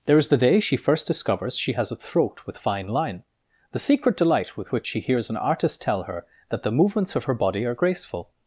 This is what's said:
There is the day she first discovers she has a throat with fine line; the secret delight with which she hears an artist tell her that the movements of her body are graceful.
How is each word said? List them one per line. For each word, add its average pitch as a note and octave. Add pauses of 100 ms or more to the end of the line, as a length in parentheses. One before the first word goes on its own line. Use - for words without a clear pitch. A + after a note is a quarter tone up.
There D3
is D#3
the C#3+
day B2+
she B2
first -
discovers A2
she -
has A2+
a A2
throat -
with -
fine G2
line; A#2+ (480)
the -
secret C4+
delight D#3+
with -
which A#2+
she -
hears A#2+
an A2+
artist -
tell G2+
her F2 (260)
that A2+
the A2
movements F#3+
of B2+
her C3+
body G2+
are A#2+
graceful. F3 (160)